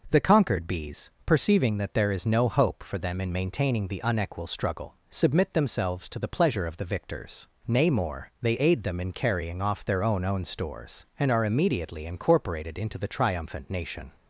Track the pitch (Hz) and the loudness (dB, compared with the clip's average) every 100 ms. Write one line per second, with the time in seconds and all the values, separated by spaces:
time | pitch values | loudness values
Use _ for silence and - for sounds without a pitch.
0 | - 147 - 214 190 87 85 87 76 71 | 4 2 8 6 6 0 -2 -4 -4 -10
1 | - _ - 156 - 202 123 104 101 - | -14 _ 2 4 6 4 4 0 0 2
2 | 104 98 110 110 123 143 117 - - 98 | 2 2 2 2 2 4 2 0 -8 -4
3 | 90 92 92 90 92 - 139 117 95 95 | -4 -2 -2 -2 -2 -2 0 0 -2 -2
4 | 117 113 98 - 82 - 92 82 - _ | -2 0 -2 -6 -8 -4 -4 -4 -10 _
5 | _ - 156 151 190 165 143 - 92 90 | _ 0 2 4 2 0 0 0 -2 -4
6 | - 110 104 - 165 107 85 82 90 95 | -8 -8 -8 0 0 2 -4 -6 -6 -6
7 | - 65 - - - _ - 120 170 123 | -6 -12 -10 -14 -16 _ -2 2 2 2
8 | 82 67 - _ 117 117 147 160 95 87 | 0 -6 -12 _ -2 2 2 2 0 -4
9 | 92 - 123 90 82 87 101 101 - 95 | -4 -2 0 0 -2 -2 -2 -2 -2 0
10 | 110 101 92 95 85 - 80 57 - - | 2 0 0 -2 -4 -6 -6 -8 -12 -16
11 | - - 139 113 110 117 190 107 80 80 | -16 -2 0 2 2 2 2 0 -4 -8
12 | 78 90 - 165 - 80 80 80 107 90 | -8 -4 4 4 4 -4 -6 -4 -6 -4
13 | 101 - 117 90 76 82 69 92 80 - | -6 0 0 0 -6 -10 -6 -6 -4 -8
14 | 65 - | -12 -16